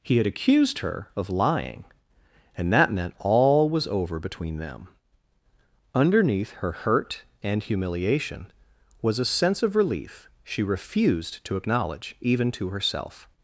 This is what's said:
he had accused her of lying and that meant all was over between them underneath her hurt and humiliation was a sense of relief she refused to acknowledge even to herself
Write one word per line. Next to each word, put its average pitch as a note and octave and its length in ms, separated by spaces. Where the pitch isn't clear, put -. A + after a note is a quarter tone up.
he A#2+ 140
had G#2+ 100
accused C#4 520
her E2+ 360
of F#2+ 140
lying F#2 560
and F2 160
that D3 180
meant F2+ 280
all C3+ 500
was D#3+ 180
over E2+ 320
between D#2+ 380
them D#2 320
underneath C#3+ 580
her F2 200
hurt - 520
and G#2 200
humiliation F#2 920
was A2 160
a B2 60
sense F3+ 380
of G#3 140
relief C3+ 520
she - 180
refused G2 840
to G2 120
acknowledge F#2+ 640
even A#2+ 320
to F#2+ 160
herself - 600